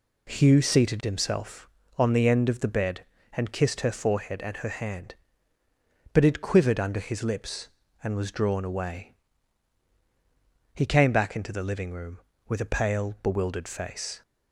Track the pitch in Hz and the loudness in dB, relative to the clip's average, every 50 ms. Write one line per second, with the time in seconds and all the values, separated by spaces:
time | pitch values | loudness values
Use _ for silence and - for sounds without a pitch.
0 | _ _ _ _ _ - - - 143 139 139 143 139 - - 139 120 - 113 101 | _ _ _ _ _ -14 0 4 6 8 8 8 6 4 4 4 4 4 0 -4
1 | - 110 95 - - - 107 104 101 - - - - _ _ _ _ _ _ - | -4 -6 -4 -4 -4 -4 -4 -6 -6 -10 -16 -20 -20 _ _ _ _ _ _ 0
2 | 123 117 117 117 117 117 120 123 123 120 120 120 - 117 - 110 95 92 90 - | 2 4 4 4 6 6 6 4 4 2 0 0 -2 -2 0 0 0 0 -4 -6
3 | - _ _ _ _ _ - - 120 113 - - 147 135 - - - 120 - - | -14 _ _ _ _ _ -6 -6 -4 -4 0 0 0 0 0 -2 -4 -4 -4 0
4 | - 113 104 98 - - 98 95 - 107 104 - - 110 - - 113 107 98 90 | 0 0 0 0 -2 -6 -10 -8 -8 -10 -8 -6 -8 -8 -6 -6 -8 -8 -8 -10
5 | 92 98 - _ _ _ _ _ _ _ _ _ _ _ _ _ _ _ _ _ | -12 -16 -20 _ _ _ _ _ _ _ _ _ _ _ _ _ _ _ _ _
6 | _ - _ 160 143 151 143 - - - - 190 143 123 110 - 98 98 101 104 | _ 0 _ 4 4 4 2 0 -6 4 4 4 4 4 0 0 -2 -2 -4 -6
7 | - - 117 - 113 113 107 92 - - - - - - _ _ _ _ _ _ | -6 -6 -6 -4 -2 -4 -4 -4 -8 -12 -12 -12 -14 -18 _ _ _ _ _ _
8 | - 110 104 101 101 98 - - 110 101 98 95 95 92 92 95 90 87 85 90 | -6 -4 -2 -2 -4 -4 -2 -2 0 0 0 -2 -4 -4 -4 -4 -4 -4 -8 -10
9 | 101 _ _ _ _ _ _ _ _ _ _ _ _ _ _ _ _ _ _ _ | -16 _ _ _ _ _ _ _ _ _ _ _ _ _ _ _ _ _ _ _
10 | _ _ _ _ _ _ _ _ _ _ _ _ _ _ _ - 139 - - 147 | _ _ _ _ _ _ _ _ _ _ _ _ _ _ _ -2 -2 4 4 4
11 | 143 131 110 113 104 - - 113 98 - 98 101 92 98 101 98 95 87 87 87 | 4 6 4 2 0 0 -6 -8 -8 -6 -6 -6 -4 -4 -4 -6 -6 -8 -8 -10
12 | 85 85 87 - _ _ _ _ _ - 117 101 113 - - - 117 104 104 104 | -10 -12 -14 -16 _ _ _ _ _ -6 -4 -4 -2 -2 0 0 2 0 0 0
13 | 101 101 104 - - 101 95 101 92 92 90 90 82 - - - 90 90 - - | -2 -4 -8 -4 -4 -2 0 0 -2 -2 -4 -6 -8 -8 -10 -10 -10 -10 -10 -10
14 | - - - - _ _ _ _ _ _ | -10 -12 -12 -14 _ _ _ _ _ _